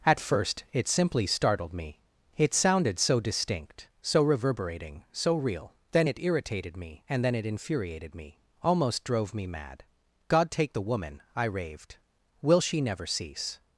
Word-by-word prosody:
At - - +7
first - - 0
it - - 0
simply 175 - +2
startled 85 -1 +1
me, 80 -3 -10 0.4
it 150 -1 +3
sounded 185 - +4
so 130 +5 +4
distinct, 110 -7 -4
so 160 - +4
reverberating, 95 - -1
so 165 -1 +1
real. 130 - -4 0.2
Then 165 -3 +5
it 135 - -2
irritated 110 - -2
me, 85 -2 -14
and 125 -2 0
then 125 -1 +2
it 110 -1 -3
infuriated 95 - -5
me, 75 -4 -16 0.2
almost 165 -9 +2
drove 110 -6 -1
me 105 -4 -6
mad. 75 -6 -12 0.5
'God 165 0 +4
take 155 -5 -1
the 110 -1 -5
woman,' 80 -12 -4
I 120 - 0
raved. 90 -8 -7 0.5
'Will 170 +5 +7
she 160 -3 0
never 95 - -3
cease. - - -4
110 Hz, 160 wpm, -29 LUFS, -, 0.5 s, At